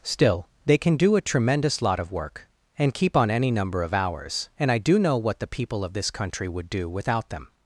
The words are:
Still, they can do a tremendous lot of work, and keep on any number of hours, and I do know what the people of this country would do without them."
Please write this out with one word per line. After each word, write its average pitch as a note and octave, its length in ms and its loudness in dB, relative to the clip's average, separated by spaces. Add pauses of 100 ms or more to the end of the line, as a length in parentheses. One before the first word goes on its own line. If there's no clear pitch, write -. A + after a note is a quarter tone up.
Still, F#2+ 440 2 (180)
they D3 120 6
can E3 200 2
do G3 180 4
a G3 60 2
tremendous C#3 600 0
lot F#2+ 180 0
of F2 120 -8
work, D#2+ 360 -8 (300)
and C#3+ 160 2
keep - 220 0
on A#2+ 140 4
any A#2+ 220 0
number F#2+ 320 -2
of E2+ 100 -2
hours, F2 640 -4
and C#3 140 0
I A#2 80 2
do D#3 180 4
know E3 200 2
what A2 220 -2
the - 80 -6
people A2+ 360 -6
of F2+ 100 -8
this G2+ 160 -4
country G2 380 -6
would F2 220 -8
do F2+ 200 -4
without A2 400 -4
them." - 220 -12 (140)